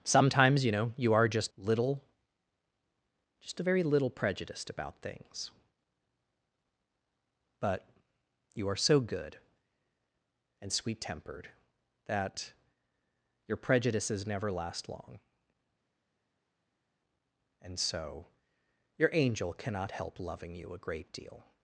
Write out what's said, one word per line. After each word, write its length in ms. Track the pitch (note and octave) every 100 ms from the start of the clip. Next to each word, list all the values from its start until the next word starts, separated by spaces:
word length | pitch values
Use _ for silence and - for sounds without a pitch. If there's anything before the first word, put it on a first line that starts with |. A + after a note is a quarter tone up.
Sometimes, 600 | - C3 C3+ C3+ C3 C#3+
you 60 | B2+
know, 220 | G#2 A#2
you 180 | A2+ A#2
are 140 | A2 A2+
just 260 | A2 - -
little, 460 | G2 A2+ B2+ C#3 _ _ _ _ _ _ _ _ _ _ _ _ _ _
just 200 | - -
a 40 |
very 200 | F3+ F#3
little 260 | D#3+ D3 C3
prejudiced 600 | - G#2+ F#2+ E2+ - -
about 320 | - D2+ -
things; 500 | G2+ - - - - _ _ _ _ _ _ _ _ _ _ _ _ _ _ _ _ _ _ _ _ _
but 260 | G#2+ F#2 - _ _ _ _ _ _
you 140 | - G2
are 80 | G2+
so 240 | - D3
good 380 | A2+ F2+ D2+ - _ _ _ _ _ _ _ _ _ _ _ _
and 120 | G2+
sweet 260 | - A#2 A2
tempered 500 | - D#2 - C#2 - _ _ _ _ _ -
that 460 | G#2 G2 - - _ _ _ _ _ _ _ _ _ -
your 100 | G#2+
prejudices 720 | - B2+ A#2+ G#2+ - G#2 G#2
never 240 | G2+ G#2+
last 380 | F2+ E2+ - -
long, 300 | - - - _ _ _ _ _ _ _ _ _ _ _ _ _ _ _ _ _ _ _ _ _ _ _ _
and 180 | F#2 F2+
so 460 | - E2+ D2+ D2 - _ _ _ _ _ _ -
your 140 | D#3
angel 400 | E3 C3 A2 F2+
cannot 380 | - - G2+ F#2+
help 280 | - E2 -
loving 360 | F2 E2 E2+
you 180 | F2 D#2
a 60 | F2+
great 340 | - D#2+ -
deal." 320 | - - - - _